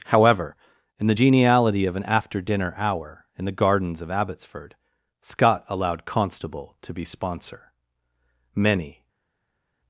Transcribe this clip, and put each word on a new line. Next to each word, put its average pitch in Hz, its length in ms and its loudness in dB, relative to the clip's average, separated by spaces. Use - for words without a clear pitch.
However, 107 500 4
in 107 80 0
the 110 80 2
geniality 120 720 4
of 90 100 -4
an 98 80 -6
after 107 360 -2
dinner 92 360 -4
hour 90 480 -6
in 92 80 -8
the 98 80 -4
gardens 92 500 0
of 82 80 -10
Abbotsford, 87 640 -8
Scott 113 460 2
allowed 90 380 -4
Constable 82 760 -4
to - 100 -14
be 87 120 -8
sponsor. - 680 -10
Many 101 480 -2